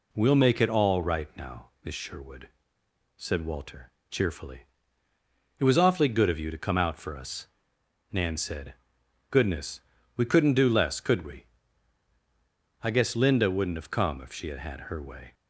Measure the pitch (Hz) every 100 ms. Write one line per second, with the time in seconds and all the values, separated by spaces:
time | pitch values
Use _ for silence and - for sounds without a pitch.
0 | _ 110 117 143 131 117 113 113 104 92
1 | 85 80 76 - 65 62 - _ 82 -
2 | - 73 67 64 - _ _ _ _ _
3 | _ _ - 87 80 76 - - - _
4 | _ - 90 - 69 64 _ _ _ _
5 | _ _ _ _ _ _ 131 131 185 180
6 | 143 107 95 78 78 78 - 90 85 78
7 | - 69 64 - - _ _ _ _ _
8 | _ 98 85 80 - 73 65 - _ _
9 | _ _ _ 135 110 78 - - _ _
10 | _ - 120 165 147 131 131 110 78 -
11 | - 110 76 73 _ _ _ _ _ _
12 | _ _ _ _ _ _ _ _ 113 117
13 | 113 117 131 131 101 92 92 82 - -
14 | 90 67 65 - 78 69 73 69 - 82
15 | 69 67 65 _